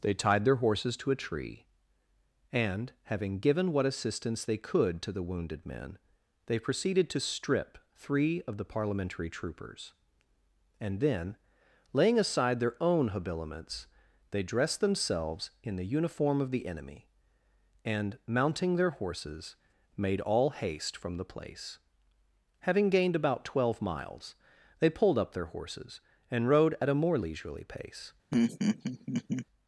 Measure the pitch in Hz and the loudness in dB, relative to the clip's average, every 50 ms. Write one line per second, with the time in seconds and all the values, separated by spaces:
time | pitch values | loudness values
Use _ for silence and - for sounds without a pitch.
0 | - 104 101 - - 107 101 104 104 127 135 120 123 110 107 101 - 123 120 - | 0 0 0 2 4 4 4 6 6 4 4 4 4 2 2 2 0 -4 -4 -2
1 | - 135 135 127 - - - 73 64 57 57 - _ _ _ _ _ _ _ _ | 0 -2 -2 -2 -2 -6 -6 -6 -6 -8 -12 -14 _ _ _ _ _ _ _ _
2 | _ _ _ _ _ _ _ _ _ _ - 123 113 101 90 104 117 131 - _ | _ _ _ _ _ _ _ _ _ _ 0 0 0 2 0 -2 -4 -6 -10 _
3 | _ - 113 101 107 98 98 95 - 143 143 170 185 185 151 143 131 135 135 - | _ -6 -4 -2 -2 -2 -4 2 4 4 4 4 2 2 2 2 2 2 -2 -2
4 | - 117 - - - 120 113 - - - 110 107 - - - 175 123 92 87 85 | -4 -4 -4 -2 -4 -4 -4 -4 -2 -2 -2 -2 -4 -2 2 2 2 2 0 -2
5 | - - 92 95 87 87 92 87 85 82 82 76 - - 64 58 62 73 95 - | -6 -6 -6 -4 -4 -4 -4 -4 -4 -4 -6 -8 -8 -10 -8 -8 -10 -10 -12 -16
6 | _ _ _ _ _ _ _ _ _ - 117 113 - - 127 - - 190 190 185 | _ _ _ _ _ _ _ _ _ -4 -4 -2 0 -2 -4 -2 -2 2 2 2
7 | 175 - - 139 - - - - - - 135 101 - - _ - _ _ _ _ | 2 2 -2 -4 -4 -4 -6 -6 0 0 0 0 0 -4 _ -20 _ _ _ _
8 | - - 143 143 147 160 170 175 - - 107 101 98 - - 110 107 104 101 98 | -4 0 2 2 2 2 0 -2 -4 -6 -6 -6 -8 -6 -4 -2 -2 0 0 0
9 | 95 90 - - 85 82 - - - 87 78 - - - 52 - - - _ _ | -2 -2 -4 -6 -6 -6 -6 -6 -8 -8 -8 -8 -12 -14 -14 -16 -18 -18 _ _
10 | _ _ _ _ _ _ _ _ _ _ _ _ _ _ _ _ 113 104 98 98 | _ _ _ _ _ _ _ _ _ _ _ _ _ _ _ _ -4 -4 0 2
11 | 135 151 123 87 82 95 110 _ _ _ _ _ _ _ _ _ _ _ - 131 | 2 2 2 0 -2 -6 -8 _ _ _ _ _ _ _ _ _ _ _ 2 4
12 | 165 220 240 226 196 - - 151 123 123 123 117 120 123 - _ 170 175 175 165 | 4 6 6 4 2 2 2 2 2 2 2 2 0 0 0 _ 2 2 4 4
13 | 135 107 95 104 85 92 85 82 80 78 76 80 - - - - - - _ _ | 2 2 0 -2 -4 -2 -4 -4 -4 -6 -8 -10 -10 -10 -12 -14 -14 -18 _ _
14 | _ _ _ _ _ _ - 101 95 87 - 117 143 156 - - 220 202 202 - | _ _ _ _ _ _ -4 -4 -2 0 0 0 0 0 0 0 2 2 2 0
15 | - - 101 85 80 78 82 95 - - _ _ - 113 98 92 90 95 131 151 | 0 0 0 0 0 -2 -4 -6 -10 -14 _ _ -8 -6 -4 -4 -2 -2 0 0
16 | 165 165 - - 151 143 139 139 139 131 127 120 - 92 87 76 71 67 73 - | 0 -2 -2 0 0 2 2 2 0 0 -2 -4 -4 -4 -8 -8 -10 -12 -14 -16
17 | - _ _ _ _ _ _ _ _ _ _ _ _ _ _ _ _ 113 110 107 | -20 _ _ _ _ _ _ _ _ _ _ _ _ _ _ _ _ -2 -2 0
18 | 104 101 98 - _ - 117 123 135 151 147 - 185 180 180 175 180 180 - - | -2 -4 -4 -8 _ -2 0 2 2 2 0 0 0 0 2 2 0 0 -2 -4
19 | 104 90 82 - - 76 78 78 - - - _ _ _ _ _ _ _ _ - | -6 -6 -6 -8 -10 -10 -12 -12 -12 -16 -18 _ _ _ _ _ _ _ _ -2
20 | 101 95 98 98 - 104 107 117 131 151 - - 113 92 78 76 - - - - | 0 0 0 0 0 2 2 4 2 2 0 -2 -4 -4 -4 -4 -8 -10 -10 -8
21 | - 87 87 85 90 - - - - - - - - - - - _ _ _ _ | -8 -8 -6 -6 -8 -8 -10 -12 -12 -12 -14 -14 -14 -14 -14 -16 _ _ _ _
22 | _ _ _ _ _ _ _ _ _ _ _ _ - 185 180 202 208 196 180 185 | _ _ _ _ _ _ _ _ _ _ _ _ -2 2 2 4 4 6 4 4
23 | 185 180 170 165 147 147 127 - - - - 135 123 117 113 - 107 95 80 71 | 4 4 2 2 2 2 0 0 -4 -2 0 2 2 2 2 0 -2 -2 -2 -4
24 | 60 50 50 - - - - _ _ _ - _ - - _ _ 160 160 156 - | -6 -10 -12 -14 -16 -18 -18 _ _ _ -20 _ -20 -20 _ _ 2 2 4 6
25 | 226 196 156 113 92 - - 92 85 85 - 87 - - - - - - - - | 4 6 6 4 2 0 -2 -6 -6 -4 -6 -10 -10 -10 -12 -14 -14 -16 -18 -20
26 | _ _ _ _ _ _ 123 117 117 123 147 151 160 160 160 - 131 139 139 143 | _ _ _ _ _ _ -2 0 4 6 8 8 8 6 4 2 0 2 2 2
27 | 160 175 170 123 87 80 80 - - 82 71 - - - - - - - - - | 2 2 2 0 0 -2 -6 -8 -10 -10 -10 -10 -12 -12 -12 -12 -12 -12 -14 -16
28 | - - - _ _ _ - - - 233 - - 202 208 - - - - 127 - | -16 -18 -18 _ _ _ 2 2 2 2 0 0 0 0 0 0 -4 -8 -8 -6
29 | - - 131 - - - 226 - - _ _ _ _ | -8 -4 -4 -4 -2 -2 -4 -4 -4 _ _ _ _